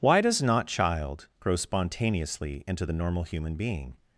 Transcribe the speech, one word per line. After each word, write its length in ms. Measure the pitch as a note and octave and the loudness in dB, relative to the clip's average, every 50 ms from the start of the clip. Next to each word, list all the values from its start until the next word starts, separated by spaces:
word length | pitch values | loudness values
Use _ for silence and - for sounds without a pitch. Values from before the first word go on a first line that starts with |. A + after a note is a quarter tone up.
Why 180 | - C3 E3 G3 | 6 6 4 6
does 220 | G#3+ A#3 A3 - | 4 2 2 2
not 240 | C#3+ B2 A2+ A#2 - | 2 4 4 2 2
child 600 | - - - F#2+ E2+ E2+ D#2+ D2+ C#2 C#2+ D2 - _ _ _ | -2 0 2 2 2 2 0 -2 -4 -6 -8 -12 _ _ _
grow 160 | - G2 F2+ | 0 0 0
spontaneously 1080 | F2 - - - F#2+ F2+ E2+ - - A#2 A2+ G#2+ F2 D#2 - - - D#2+ D2 C#2+ C#2 - | 0 0 -2 -2 0 0 -2 -2 0 0 0 0 0 -2 -4 -6 -8 -6 -6 -6 -8 -6
into 200 | - F#2+ - F2+ | -6 -4 -2 -2
the 80 | D2 D#2+ | -2 -2
normal 300 | E2 F2 F2 F2 F2 F2 | -2 0 0 0 -2 -2
human 320 | - - D#2+ D#2 D#2+ D#2+ | -4 -4 -4 -4 -4 -4
being 420 | D#2+ E2+ E2 G2 D2+ C2+ B1+ C2 _ _ _ _ | -4 -4 -4 -4 -6 -8 -10 -14 _ _ _ _